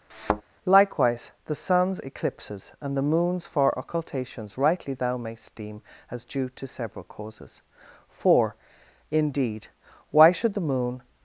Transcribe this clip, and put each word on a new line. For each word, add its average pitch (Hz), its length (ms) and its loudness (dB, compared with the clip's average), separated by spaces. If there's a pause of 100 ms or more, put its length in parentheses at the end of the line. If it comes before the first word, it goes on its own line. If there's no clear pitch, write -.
(680)
Likewise, 180 640 4 (140)
the 151 100 -4
sun's 180 460 0
eclipses - 800 -8
and 139 140 -4
the 139 140 0
moon's 175 380 0
Far 139 320 2
occultations 127 800 -8
rightly 143 340 0
thou 127 240 -4
mayst 117 380 -10
deem 107 260 -10 (300)
As 123 120 -8
due 131 260 -4
to - 180 -10
several 107 360 -8
causes. - 600 -12 (440)
For, 123 500 2 (520)
indeed, 139 600 -2 (420)
Why 156 200 10
should 196 220 0
the 196 80 -2
moon 127 400 -2 (240)